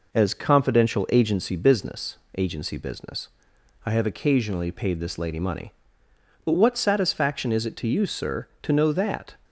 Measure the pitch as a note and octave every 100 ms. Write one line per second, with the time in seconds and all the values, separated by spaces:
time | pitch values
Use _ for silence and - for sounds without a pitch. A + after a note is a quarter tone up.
0 | _ A#2 G2+ - - C#3+ C3 A#2 A2+ G#2+
1 | - B2 A2 G2+ - F2 B2 A#2 - -
2 | - - _ - F#2 D#2 - D2 C#2 A1+
3 | - - - _ _ _ _ _ - A2+
4 | G#2+ - D3 C3+ G#2+ F#2 F2 - G2 E2+
5 | E2 - E2 D#2+ F#2 E2 - _ _ _
6 | _ _ _ _ - F3 A3+ - - G#3
7 | F#3 - C#3+ C#3+ B2 A2 A2+ - A#2 D#3
8 | G#3+ - D2+ C2+ - _ - D3 D#3 D3+
9 | G#3 - - - _